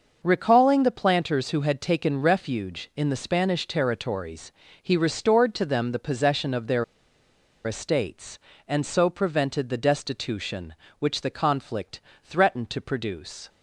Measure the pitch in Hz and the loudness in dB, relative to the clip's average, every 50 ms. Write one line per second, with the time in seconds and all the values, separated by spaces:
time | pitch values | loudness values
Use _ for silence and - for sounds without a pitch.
0 | _ _ _ _ - 170 180 175 - - 233 247 254 269 277 277 269 254 - - | _ _ _ _ 0 0 0 2 4 6 6 8 8 6 4 4 4 2 0 2
1 | - 196 180 175 165 - 160 135 127 - - 151 143 151 143 135 - - 175 156 | 2 2 2 2 2 0 -2 -2 0 -2 -2 -2 0 0 -2 -2 0 -2 -2 0
2 | - 156 143 135 135 160 185 185 - - 127 107 98 92 87 - - _ _ - | 0 -2 -2 2 2 2 2 2 0 -4 -4 -4 -4 -6 -10 -12 -16 _ _ -2
3 | 147 147 135 - - - 175 175 185 190 180 160 - - - 170 135 123 117 - | -2 -2 -2 -4 -4 -2 0 0 2 0 0 -2 -4 -4 -2 0 0 0 -2 -2
4 | - 127 104 95 90 82 80 80 - - _ _ _ - - _ _ - 180 165 | -4 -4 -4 -4 -6 -8 -12 -14 -16 -20 _ _ _ -20 -20 _ _ 0 2 2
5 | 165 160 - - - 220 220 233 240 233 - - 202 143 139 120 117 123 120 120 | 2 0 -2 0 2 4 4 6 4 2 0 -4 -4 -2 0 -2 0 -2 -4 -4
6 | - - 139 117 139 143 143 - - 143 131 123 113 113 131 120 117 _ _ _ | -4 -4 -2 2 2 0 0 0 -4 -4 -4 -4 -2 -2 0 0 -2 _ _ _
7 | _ _ _ _ _ _ _ _ _ _ _ _ - 113 107 - - - 160 139 | _ _ _ _ _ _ _ _ _ _ _ _ -8 -8 -8 -8 -4 -2 -2 0
8 | 104 82 - _ - - - - _ - - - _ - 143 147 143 - - 185 | 0 -4 -8 _ -20 -20 -20 -20 _ -20 -20 -20 _ -4 -2 -2 -2 0 2 2
9 | 175 180 175 - 196 180 147 156 139 139 - 147 135 120 127 120 120 143 147 - | 2 2 2 -2 -4 0 0 0 -2 0 -2 -4 -4 -4 -4 0 2 2 2 2
10 | - - 127 - - - 110 98 - - 113 95 87 80 78 _ - - _ _ | -2 -10 -8 -8 -6 -6 -6 -6 -6 -8 -8 -8 -8 -12 -14 _ -20 -20 _ _
11 | 147 147 - - - 135 _ - - 151 143 135 - - 120 104 95 _ - - | -4 -4 -2 -2 -6 -8 _ 0 0 0 0 0 -4 -6 -6 -6 -6 _ -16 -20
12 | _ _ - _ _ _ - 165 190 - - 127 117 - - - - - 139 120 | _ _ -20 _ _ _ 2 4 4 4 2 -2 -8 -6 -8 -10 -6 -6 -6 -4
13 | 107 107 92 78 76 - - - - - _ _ | -4 -6 -8 -8 -12 -16 -16 -18 -18 -20 _ _